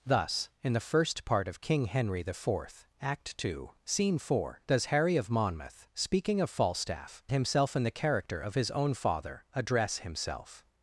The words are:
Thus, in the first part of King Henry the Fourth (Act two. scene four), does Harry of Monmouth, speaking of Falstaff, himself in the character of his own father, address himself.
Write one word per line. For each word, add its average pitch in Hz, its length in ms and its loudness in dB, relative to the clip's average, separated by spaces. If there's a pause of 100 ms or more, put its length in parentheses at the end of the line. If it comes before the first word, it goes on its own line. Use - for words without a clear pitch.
Thus, 117 440 0 (140)
in 127 100 0
the 117 60 2
first - 460 0
part 98 220 2
of 90 140 -10
King 147 240 2
Henry 98 380 0
the 92 100 -4
Fourth - 520 -4 (180)
(Act - 340 -6
two. 71 320 -4 (160)
scene 202 320 2
four), 110 480 -2
does 127 200 4
Harry 165 320 4
of 110 120 0
Monmouth, 95 640 -2
speaking 196 480 0
of 160 80 2
Falstaff, 90 800 -2
himself 139 460 2
in 127 80 2
the - 160 -2
character 113 400 0
of 104 140 -6
his 123 180 0
own 143 200 0
father, - 520 -2 (100)
address 117 440 0
himself. - 680 -8 (180)